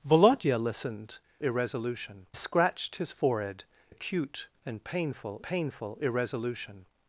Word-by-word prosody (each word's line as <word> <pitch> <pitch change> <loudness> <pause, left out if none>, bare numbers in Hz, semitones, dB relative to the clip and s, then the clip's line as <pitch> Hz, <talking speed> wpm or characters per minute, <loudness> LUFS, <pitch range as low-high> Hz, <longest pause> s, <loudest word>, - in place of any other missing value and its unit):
Volodya 160 - +8
listened 115 -1 -4 0.2
irresolution 120 -5 -2
scratched 175 +2 +3
his 175 -6 -3
forehead 100 -5 0 0.2
acute 155 -7 -4 0.2
and 110 -5 -8
painful 145 - -4
painful 145 - -4
irresolution. 120 -5 -2
125 Hz, 95 wpm, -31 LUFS, 110-155 Hz, 0.2 s, Volodya